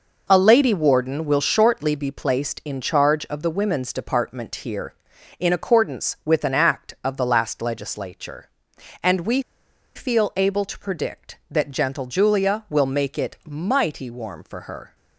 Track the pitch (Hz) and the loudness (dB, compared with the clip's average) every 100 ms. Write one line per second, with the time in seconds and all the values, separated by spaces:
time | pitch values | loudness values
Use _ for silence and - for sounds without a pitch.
0 | _ _ - 190 196 262 254 185 151 127 | _ _ 2 6 8 6 6 4 4 4
1 | 123 143 156 143 - - 220 226 151 147 | 2 -4 0 0 2 2 2 2 -2 -2
2 | 139 - 143 131 143 - 147 135 - 147 | -4 -4 0 0 -2 -8 -8 -6 0 2
3 | 143 151 - 147 165 170 208 147 127 - | 4 2 -4 -4 -2 -2 -2 -2 -2 -8
4 | - 127 120 127 120 - 127 101 78 _ | -2 -2 0 -6 -10 -8 -6 -6 -8 _
5 | _ _ - - 175 175 - 226 190 131 | _ _ -20 -4 -2 -2 4 2 4 -4
6 | - - - 160 - 135 165 131 - - | -8 -6 0 0 2 2 2 0 -10 -6
7 | 135 135 123 117 117 - 117 110 107 - | -6 -2 2 2 0 -4 -4 -4 -8 -8
8 | 98 92 - 65 - _ _ _ - - | -8 -10 -14 -14 -18 _ _ _ -20 -4
9 | 185 180 170 254 - _ _ _ _ - | 0 0 0 -2 -2 _ _ _ _ -10
10 | - 233 208 - 196 196 202 - - 175 | 0 2 2 0 0 0 -4 -8 -8 -4
11 | 127 - - - _ 151 147 135 135 135 | -6 -8 -20 -20 _ -2 -2 -2 -2 -2
12 | 127 180 208 208 190 214 - 151 135 139 | -6 0 2 2 0 -2 0 0 2 0
13 | 139 - 127 - - 147 185 269 190 - | -2 -2 -4 -6 -12 -6 -2 0 0 -4
14 | 127 120 110 82 87 92 - 76 - _ | -10 -8 -8 -10 -10 -12 -10 -12 -12 _
15 | _ | _